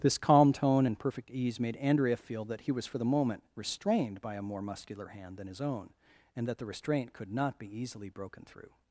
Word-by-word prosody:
This 140 - +5
calm 145 -1 +9
tone 135 -1 +4
and 115 -5 +1
perfect 130 -3 -5
ease 125 -2 -3
made 115 -1 -2
Andrea 140 -3 +3
feel 110 -2 -8
that 115 0 -7
he - - -2
was, 120 -4 -2
for 135 - -6
the 115 - -3
moment, 130 -4 +1
restrained 110 - -1
by 110 -3 -8
a 100 - -8
more 100 -1 -7
muscular 100 0 -10
hand 95 -2 -15
than 100 -1 -12
his 95 - -13
own, 135 -9 -5 0.4
and 120 -1 -4
that 120 -2 -4
the 120 - -8
restraint 125 +6 -3
could 95 - -13
not 135 +3 -1
be 110 - -14
easily 110 -2 -9
broken 95 0 -13
through. - - -20
120 Hz, 230 wpm, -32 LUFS, 105-135 Hz, 0.4 s, calm